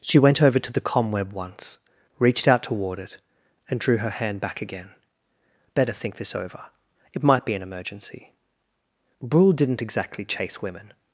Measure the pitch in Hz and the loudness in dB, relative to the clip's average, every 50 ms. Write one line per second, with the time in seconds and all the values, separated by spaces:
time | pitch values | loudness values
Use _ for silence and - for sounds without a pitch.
0 | - - - 151 127 139 139 - 156 139 120 131 - - - - - - - 127 | 0 4 6 6 6 6 6 6 4 4 4 2 -2 -2 -6 -4 -4 0 0 0
1 | 117 110 104 101 98 95 98 95 90 90 92 - - - - _ _ _ _ _ | 0 0 -2 -4 -4 -6 -8 -10 -10 -10 -12 -14 -14 -14 -14 _ _ _ _ _
2 | _ _ _ _ 123 123 123 - - 147 123 120 - - 120 104 95 92 92 92 | _ _ _ _ 2 4 4 4 4 4 4 4 2 -4 -4 -4 -4 -6 -6 -8
3 | 92 - - - _ _ _ _ _ _ _ _ _ - 127 117 - 135 120 107 | -12 -14 -18 -20 _ _ _ _ _ _ _ _ _ -6 -6 -2 2 2 2 2
4 | 107 113 - - 117 107 101 98 - 98 - - 110 95 95 92 90 101 _ _ | 0 -6 -6 -4 -6 -6 -4 -6 -6 -8 -8 -10 -10 -10 -12 -14 -16 -18 _ _
5 | _ _ _ _ _ _ _ _ _ _ _ _ _ _ _ 143 131 117 107 - | _ _ _ _ _ _ _ _ _ _ _ _ _ _ _ 0 0 0 -2 -6
6 | - 107 - - 101 - - 98 92 90 - - - - _ _ _ _ _ _ | -8 -8 -8 -6 -8 -6 -6 -6 -8 -8 -12 -16 -20 -20 _ _ _ _ _ _
7 | _ _ _ 139 143 143 135 127 - - 107 98 92 92 95 90 90 - 101 101 | _ _ _ 0 4 4 4 4 2 -4 -6 -6 -6 -10 -12 -10 -10 -12 -12 -10
8 | - - - - - _ _ _ _ _ _ _ _ _ _ _ _ _ _ _ | -12 -12 -12 -14 -20 _ _ _ _ _ _ _ _ _ _ _ _ _ _ _
9 | _ _ _ _ 131 117 147 160 190 196 175 139 147 127 127 113 117 110 - 110 | _ _ _ _ -6 2 4 6 6 6 6 4 2 0 0 -4 -4 -4 -4 -4
10 | 95 - - - 98 - - - 98 87 - - - 95 90 - 104 104 - _ | -4 -4 -10 -14 -8 -8 -6 -6 -6 -8 -6 -8 -8 -10 -10 -12 -18 -20 -20 _
11 | _ _ | _ _